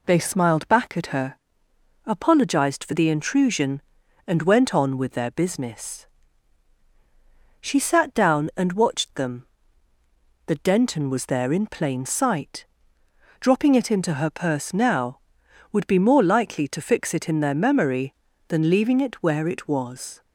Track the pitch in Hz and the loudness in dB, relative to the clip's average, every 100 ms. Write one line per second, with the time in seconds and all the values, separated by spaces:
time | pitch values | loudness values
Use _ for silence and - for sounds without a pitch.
0 | - 175 - 190 175 160 - 226 - 170 | 2 0 0 0 2 2 2 0 2 -8
1 | - 135 131 - _ _ _ _ _ _ | -6 -6 -6 -10 _ _ _ _ _ _
2 | - 247 - 320 202 160 143 139 - 156 | -8 -2 2 4 4 2 0 -2 -6 0
3 | 160 151 - 277 269 - 139 139 _ _ | 0 0 0 2 2 2 -2 -4 _ _
4 | _ _ - 170 156 220 262 170 135 131 | _ _ -2 0 4 4 4 2 0 -2
5 | 131 - 120 139 180 - 123 110 - - | -4 -4 -4 -2 -4 -4 -10 -10 -14 -16
6 | _ _ _ _ _ _ _ _ _ _ | _ _ _ _ _ _ _ _ _ _
7 | _ _ _ _ _ _ - 277 - 339 | _ _ _ _ _ _ -4 -2 2 0
8 | 311 - 185 151 151 - 185 185 226 - | 2 2 2 2 -2 -2 -4 0 0 0
9 | - - 131 123 - _ _ _ _ _ | -8 -6 -6 -8 -16 _ _ _ _ _
10 | _ _ _ _ - 156 - 202 247 156 | _ _ _ _ -6 -2 2 2 2 -2
11 | 139 131 - 131 127 170 214 - 147 127 | -2 -4 -2 -2 0 -2 -4 -4 -4 -4
12 | 135 - 262 175 - - _ _ _ _ | -6 -2 -2 -2 -6 -18 _ _ _ _
13 | _ _ _ _ 254 262 294 254 - 208 | _ _ _ _ 0 2 4 2 2 -2
14 | 180 139 156 - 175 147 - 185 247 151 | -2 -2 -4 -4 -4 -2 -4 -2 0 0
15 | 123 127 _ _ _ - _ 208 - 185 | -4 -10 _ _ _ -20 _ -4 0 2
16 | 202 285 180 226 214 - 143 - - 240 | 6 4 4 2 0 -6 -6 -6 -2 -2
17 | - 165 - 156 147 143 233 285 151 127 | 0 -6 -2 -2 0 0 0 2 0 -2
18 | 135 _ _ _ _ 165 160 190 220 254 | -6 _ _ _ _ 0 2 2 2 0
19 | 277 - 165 151 160 - - 143 123 127 | -2 -2 -2 0 -4 -6 -4 -4 -4 -12
20 | - - _ | -16 -18 _